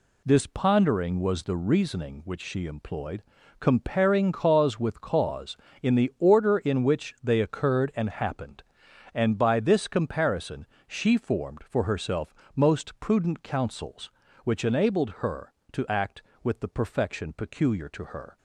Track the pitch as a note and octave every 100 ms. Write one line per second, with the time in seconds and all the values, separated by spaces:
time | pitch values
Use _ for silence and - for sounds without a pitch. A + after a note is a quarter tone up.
0 | _ _ C3+ C#3 - - F#3+ G#3 F3 G2+
1 | F2 F2+ F#2+ F#2 F#2 F2 F2+ F3+ F#3 F2
2 | D2 C#2+ E2+ F#2 - G2 E2+ D2+ - D#2+
3 | C#2+ G2+ _ _ - _ - B2+ - F#3+
4 | F#3+ G3 G3 - E3+ D#3 D3+ A2 A#2 -
5 | - D#3+ G2+ C2+ C#2+ - _ - B2+ B2
6 | B2+ _ F3 G#3+ G#3+ G3+ C#3+ C3+ B2+ D3+
7 | - _ A#2+ A2+ G#2 - C#3+ B2+ C3 -
8 | G#2+ - G2+ - - - _ _ _ -
9 | - - A2+ G#2 A#2 A#2 A2+ G#3 - F3+
10 | D#3+ D#3+ D#3 F2+ - D2 D#2+ _ _ -
11 | G#3+ A#3 - G2+ C#2 A2+ - B2+ G2 G2
12 | - F2 D2+ _ _ - D3 D#3 - -
13 | - G#3+ E3+ D#3+ - C3+ B2 - C#2 -
14 | - _ _ _ - A2+ A#2+ B2+ A3 F#3
15 | B2+ - G#2+ C#2 B1+ _ _ - B2+ G#2+
16 | G2 - _ _ B2 A2 G#2 - A2+ -
17 | G#2 - E2 - G#2 - C#3+ G2+ D2 -
18 | - D#2 D2+ _